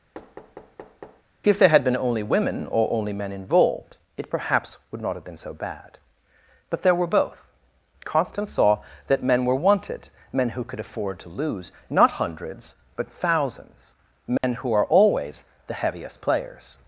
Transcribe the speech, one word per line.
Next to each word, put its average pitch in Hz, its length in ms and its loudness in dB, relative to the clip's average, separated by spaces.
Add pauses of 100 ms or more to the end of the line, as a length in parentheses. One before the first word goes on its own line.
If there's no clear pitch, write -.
(1400)
If 202 140 4
there 185 100 8
had 151 140 6
been 127 140 2
only 117 260 0
women 107 480 0
or 113 200 2
only 104 220 -2
men 101 180 -4
involved, 98 680 2 (200)
it - 140 -8
perhaps - 480 -2 (120)
would 113 100 -8
not 98 140 -2
have 87 80 -10
been 85 140 -12
so - 160 -10
bad. 80 460 -10 (720)
But - 140 -4
there 180 120 6
were 175 120 0
both. - 420 -2 (560)
Constance 202 440 0
saw 104 280 4 (300)
that 135 140 2
men 127 220 2
were 127 120 2
wanted, 185 520 0 (240)
men 127 180 0
who 117 140 -6
could 104 160 -8
afford 98 400 -6
to 87 100 -14
lose 104 400 -6 (200)
not 196 220 4
hundreds, 85 640 -8 (200)
but - 160 -6
thousands, - 840 -4 (300)
men 123 300 0
who 123 160 -4
are 104 140 4
always 131 580 2 (240)
the 85 60 -8
heaviest 87 480 -6
players. - 560 -4 (100)